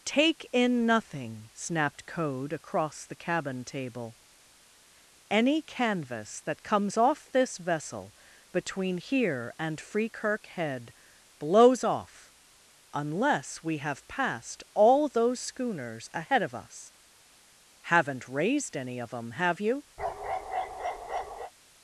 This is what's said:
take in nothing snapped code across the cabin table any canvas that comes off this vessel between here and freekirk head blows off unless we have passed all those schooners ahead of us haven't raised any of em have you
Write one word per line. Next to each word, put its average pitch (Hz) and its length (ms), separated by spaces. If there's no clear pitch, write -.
take - 480
in 247 360
nothing 123 640
snapped - 540
code 143 460
across 156 520
the 151 100
cabin 143 480
table 120 540
any 247 320
canvas 147 800
that - 220
comes 202 340
off 254 340
this 254 280
vessel 147 560
between 185 460
here 165 600
and 156 200
freekirk 214 680
head 131 440
blows 226 460
off 156 500
unless 156 680
we 160 160
have 143 300
passed 175 560
all 262 340
those 240 320
schooners 135 760
ahead 208 260
of 131 140
us - 360
haven't 143 420
raised 135 480
any 127 240
of 117 140
em 117 180
have 175 280
you 233 260